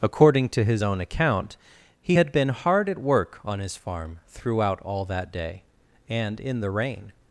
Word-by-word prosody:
According 135 -4 +6
to 115 - +1
his 110 -1 +1
own 100 -3 0
account, - - 0 0.4
he 175 -1 +3
had 170 -4 +5
been 135 -2 +3
hard 180 - +2
at 190 -1 -3
work 140 0 +1
on 105 -1 -4
his 95 -3 -7
farm 80 -2 -9
throughout 110 -5 -1
all 95 0 -5
that 90 -1 -6
day, 85 +1 -8 0.4
and 110 -1 -3
in 130 -3 -4
the 100 -2 -3
rain. 105 -1 -4
105 Hz, 180 wpm, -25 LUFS, 95-135 Hz, 0.4 s, According